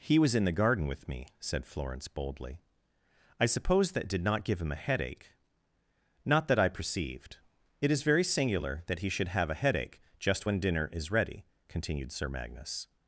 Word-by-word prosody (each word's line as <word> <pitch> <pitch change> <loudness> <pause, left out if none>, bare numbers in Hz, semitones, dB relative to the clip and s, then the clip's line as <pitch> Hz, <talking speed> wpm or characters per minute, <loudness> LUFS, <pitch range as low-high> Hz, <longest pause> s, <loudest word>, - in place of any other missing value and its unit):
"He 155 -1 +5
was 155 -6 +6
in 115 -4 +4
the 90 -1 0
garden 105 - +4
with 70 - -7
me," 65 -2 -8
said - - -3
Florence, 65 0 -7
boldly. 70 -2 -8 0.8
"I 115 - +6
suppose 185 +10 +3
that 150 - -3
did 95 -3 -2
not 105 +1 +1
give 105 -3 0
him 80 -3 -3
a 70 - -7
headache." 60 - -2 0.9
"Not 155 +2 +4
that 130 - +5
I 95 - +6
perceived." 65 -7 -5 0.4
"It 145 +1 +4
is 150 -3 +3
very 150 +4 +5
singular 100 - +1
that 90 -2 -2
he 100 - -2
should 95 0 0
have 90 -3 0
a 80 - -5
headache - - +1 0.2
just - - 0
when 100 -3 +1
dinner 85 -5 +1
is 80 -2 -6
ready," - - 0 0.2
continued 75 -6 -5
Sir 75 - -3
Magnus. 60 -2 -7
90 Hz, 190 wpm, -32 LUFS, 70-120 Hz, 0.9 s, was